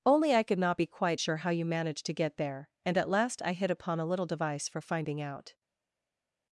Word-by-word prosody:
Only 290 +2 +7
I 225 - +7
could 210 -2 +1
not 175 -1 +2
be 170 - +3
quite 165 0 0
sure 160 -2 +1
how 175 +3 -3
you 170 -1 +1
managed 165 -2 -2
to 170 - -2
get 155 -2 -1
there, 140 -1 -5 0.2
and 180 +1 +1
at 180 - +3
last 220 +6 +2
I 175 - 0
hit 185 +1 0
upon 170 -1 -2
a 160 - -1
little 185 +1 -1
device 155 -3 -2
for 160 - -7
finding 155 -2 -3
out. 140 -2 -9
170 Hz, 230 wpm, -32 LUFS, 155-185 Hz, 0.2 s, Only